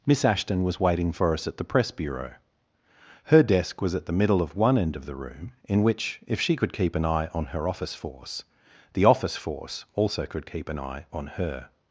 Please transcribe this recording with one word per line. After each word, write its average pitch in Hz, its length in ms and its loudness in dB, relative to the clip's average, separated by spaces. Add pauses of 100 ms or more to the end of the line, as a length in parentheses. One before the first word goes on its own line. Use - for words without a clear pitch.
Miss 143 220 2
Ashton 95 380 2
was 90 160 -2
waiting 87 320 2
for 82 240 2
us 78 120 -6
at - 120 -8
the - 60 -6
press - 280 0
bureau. 65 440 -8 (880)
Her 156 180 8
desk 98 420 2
was 90 140 0
at 85 100 -4
the 85 80 -4
middle 98 300 4
of 76 120 -6
one 117 220 2
end 82 180 0
of 71 120 -10
the 71 80 -8
room 67 380 -12 (120)
in 101 160 2
which, - 460 0
if 113 120 -2
she - 160 0
could 110 160 -2
keep 87 240 0
an 80 100 2
eye 80 280 0
on 78 140 -4
her 76 200 -4
office 90 280 -6
force, - 480 -12 (500)
the 92 120 2
office 110 320 4
force - 480 -10 (100)
also 101 320 -2
could 78 180 -8
keep - 240 -10
an 76 100 -6
eye 67 320 -10
on 76 160 -8
her. 73 440 -6 (200)